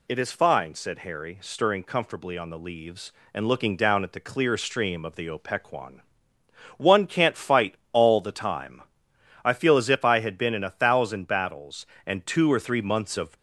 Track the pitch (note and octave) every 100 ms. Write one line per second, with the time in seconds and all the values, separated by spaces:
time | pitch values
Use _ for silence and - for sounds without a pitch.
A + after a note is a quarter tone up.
0 | - B2 B2+ - E3+ C3+ D#2+ D2+ G2 E2
1 | F#2 D#2 D#2+ F#2+ - - A2+ G2 F2 B2+
2 | A2+ F2+ F2+ F2 E2 D#2+ F2 E2 D#2+ F2+
3 | - _ _ - A2 B2+ A2 F#2 G#2+ G2+
4 | F#2 - - C3+ B2+ A2 - B2 G2+ F2
5 | D#2+ - E2 D#2 - G2+ - D2 C2 C2
6 | _ _ _ _ _ _ - - D3 G3+
7 | F#3+ - E3 - - C3+ G2+ _ _ A#2
8 | A#2 G#2+ G2 - G#2 D#2 C2+ B1 - _
9 | _ _ _ - A#2+ B2 E3 C#3 A#2 C3+
10 | A#2+ A#2 A2 F#2 A#2 A2 F#2+ _ A#2+ B2+
11 | A2+ G#2 F2 G2 F#2 D2 C#2+ - - -
12 | - G2 - E3 D#3 B2 - B2 G2+ G#2+
13 | G2+ - E2 _